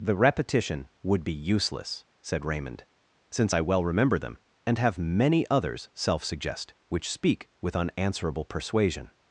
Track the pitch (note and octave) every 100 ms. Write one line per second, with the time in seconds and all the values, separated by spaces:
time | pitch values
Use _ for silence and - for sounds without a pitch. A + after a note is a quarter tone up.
0 | G#2+ F#2+ B2+ - - B2 - D2 C#2 _
1 | F2+ G2 D#2 D2+ D2+ G#2 - C2+ - -
2 | _ _ - E2 C#2+ D2+ C2+ A#1+ - _
3 | _ _ _ - A2 F2 D#2+ F#2+ F2 F2
4 | C3 F2+ A#1+ - _ _ - A2+ A#2+ F#2+
5 | E2 F2+ C#3 E3 - C3+ D#2+ A#1 - -
6 | - D#2+ - D#2 D2+ - - _ _ F2
7 | - - F3+ A2+ - _ F2+ F2 F2 -
8 | G2 F#2+ E2 D2+ D2+ D#2+ - A2 G2 D2
9 | A#1+ _ _